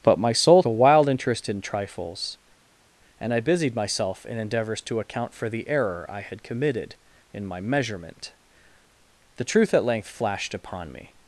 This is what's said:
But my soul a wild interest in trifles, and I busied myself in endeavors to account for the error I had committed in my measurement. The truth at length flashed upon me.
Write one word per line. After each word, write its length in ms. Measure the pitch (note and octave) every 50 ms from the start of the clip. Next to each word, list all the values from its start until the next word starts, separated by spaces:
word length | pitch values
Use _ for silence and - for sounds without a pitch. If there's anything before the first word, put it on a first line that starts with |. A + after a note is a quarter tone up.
| -
But 160 | - - -
my 140 | G#2+ A#2 A2+
soul 300 | - - D#3+ E3+ F#3 -
a 60 | B2
wild 380 | A2+ A2 B2+ C#3 D3+ D#3 D3 C#3
interest 400 | C3+ A#2+ - C3 A#2 - - -
in 120 | G#2+ G2
trifles, 760 | F#2 - - G#2 G2+ - - - F2 E2+ F2+ - - - - _ _ _ _ _ _ _ _ _ _ _ _ _ _ _ _ _
and 140 | A2+ A2+ A#2+
I 80 | A#2
busied 340 | A2+ C#3 F3 F3 D#3+ C3 A#2
myself 500 | A2 G#2 G2 - - A2 F#2+ F#2+ - -
in 120 | A2 A#2
endeavors 440 | A2+ A2 G#2 A#2 A2+ A2 A2 A2 - -
to 160 | - A#2+ A2+
account 340 | G2+ - - A#2+ A#2+ - -
for 160 | - - A2+
the 180 | A2 A#2 -
error 380 | - D3+ C#3+ A#2+ G2 F2 E2+ E2 -
I 120 | G2+ G2+
had 220 | G2 - - - -
committed 520 | - A#2+ A#2 C#3+ D3+ B2 G#2 D#2 - - _ _ _ _ _ _ _ -
in 140 | G#2 G2+
my 140 | F#2+ F2 F2+
measurement. 720 | G2 A2+ C#3 C#3+ B2+ A#2 G#2 F2+ E2 - - - - - _ _ _ _ _ _ _ _ _ _ _ _ _ _ _ _ _ _ _ _ _
The 80 | - A#2+
truth 280 | - - G#3+ A3+ - -
at 120 | D#3 G2+
length 220 | A#2+ A#2 A2 -
flashed 460 | - - - A#2+ G#2 G2 - - - -
upon 400 | G2 - - - F2+ E2+ D2+ B1
me. 180 | - - - _ - _